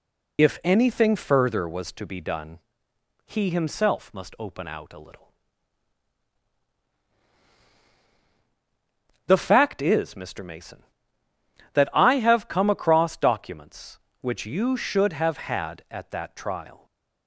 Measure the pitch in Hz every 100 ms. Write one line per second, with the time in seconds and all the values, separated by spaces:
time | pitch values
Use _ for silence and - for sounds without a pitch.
0 | _ _ _ - 151 - 170 202 247 -
1 | 220 214 - 139 123 101 85 87 90 -
2 | 104 92 82 82 78 82 _ _ _ _
3 | _ _ _ 220 196 175 160 - 214 -
4 | - 101 92 - 107 - 85 78 76 80
5 | 76 - _ _ _ _ _ _ _ _
6 | _ _ _ _ _ _ _ _ _ _
7 | _ _ _ _ _ _ _ _ _ _
8 | _ _ _ _ _ _ _ _ _ _
9 | _ _ - 180 - 214 277 - 147 147
10 | 85 - 92 - 90 82 - - _ _
11 | _ _ _ _ _ _ - - 139 127
12 | 196 269 226 233 - 180 208 202 - 160
13 | 165 - 135 110 - 80 73 - - -
14 | _ _ 127 117 110 151 247 254 - 196
15 | 202 147 165 151 - 113 80 82 _ 107
16 | - 90 82 - 104 90 80 - _ _
17 | _ _